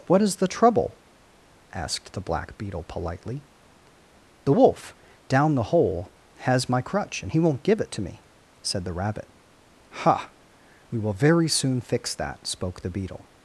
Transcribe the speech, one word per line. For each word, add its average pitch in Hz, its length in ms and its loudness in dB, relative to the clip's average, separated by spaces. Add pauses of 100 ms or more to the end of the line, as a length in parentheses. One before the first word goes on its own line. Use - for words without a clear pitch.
"What 190 140 6
is 208 160 0
the 185 100 0
trouble?" 226 500 2 (760)
asked - 400 -8
the 101 80 -6
black 82 360 -6
beetle 95 260 -8
politely. 87 600 -8 (1000)
"The 139 80 6
wolf, - 420 4 (340)
down 143 260 4
the 120 80 0
hole, 92 500 0 (240)
has 127 320 0
my 127 120 2
crutch, - 420 -6
and 95 80 -8
he 160 100 0
won't 160 240 2
give 208 160 2
it - 120 -6
to 110 100 -8
me," 92 220 -10 (380)
said 90 240 -6
the 90 80 -6
rabbit. 101 360 -6 (600)
"Ha! - 420 0 (580)
we 117 100 -4
will 104 140 -2
very 160 340 4
soon 131 340 0
fix - 340 -4
that," 73 300 -8
spoke - 360 -8
the 95 80 -6
beetle. 92 380 -8 (160)